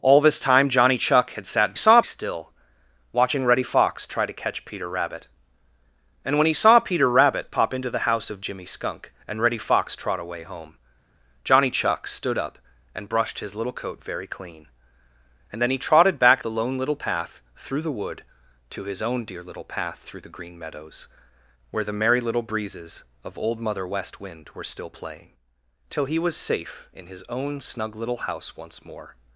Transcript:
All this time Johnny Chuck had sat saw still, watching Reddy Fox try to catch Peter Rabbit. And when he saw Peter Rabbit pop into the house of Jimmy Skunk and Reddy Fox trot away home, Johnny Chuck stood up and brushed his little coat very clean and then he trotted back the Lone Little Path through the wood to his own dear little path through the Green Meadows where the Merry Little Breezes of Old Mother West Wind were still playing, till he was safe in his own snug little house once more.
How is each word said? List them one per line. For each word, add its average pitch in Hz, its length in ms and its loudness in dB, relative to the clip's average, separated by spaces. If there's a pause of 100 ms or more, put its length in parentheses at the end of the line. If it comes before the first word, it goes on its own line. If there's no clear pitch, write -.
All 139 160 8
this 147 200 4
time 135 280 6
Johnny 127 300 4
Chuck - 360 2
had 101 120 -10
sat 104 300 0
saw 226 300 8
still, 90 460 -6 (640)
watching 127 320 2
Reddy 123 160 4
Fox 123 440 2
try 110 200 -2
to 98 80 -10
catch - 320 -8
Peter 92 240 -8
Rabbit. 85 380 -4 (1000)
And 139 100 0
when 151 100 4
he 160 60 2
saw 220 280 8
Peter 156 280 2
Rabbit 123 420 4
pop 117 220 0
into 131 180 -4
the 117 100 -4
house 117 300 -2
of 101 120 -8
Jimmy 95 240 -8
Skunk - 480 -8 (120)
and 107 140 -8
Reddy 117 160 2
Fox 110 400 2
trot 95 240 -2
away 85 220 -8
home, 82 340 -14 (680)
Johnny 135 260 6
Chuck - 380 0
stood 120 320 -2
up - 180 -4 (380)
and 101 140 -10
brushed 113 320 0
his 101 140 -8
little 117 180 -4
coat - 300 -8
very 90 240 -6
clean 82 400 -12 (840)
and 113 100 -2
then 123 80 2
he 131 80 0
trotted 165 400 4
back 127 240 6
the 117 80 -4
Lone 117 280 -2
Little 135 160 -2
Path 87 460 -6 (160)
through 143 260 -6
the 160 80 -2
wood 98 320 -6 (480)
to 101 140 -10
his 98 180 -6
own 120 220 -2
dear 90 180 -10
little 87 220 -12
path - 340 -6
through - 220 -14
the 87 80 -18
Green 87 300 -14
Meadows 78 500 -12 (640)
where 107 140 -2
the 104 80 -4
Merry 113 280 2
Little 117 220 -2
Breezes 104 640 -8 (200)
of 98 140 -10
Old 113 220 -2
Mother 104 260 -4
West 95 340 -4
Wind 85 340 -12
were 87 100 -10
still 85 260 -8
playing, 80 400 -12 (600)
till 143 140 0
he 151 140 -2
was 170 180 0
safe - 560 -4
in 90 140 -18
his 92 220 -14
own 139 340 -4
snug 110 340 -6
little 113 220 -4
house - 400 -8
once 82 260 -14
more. 80 320 -16 (200)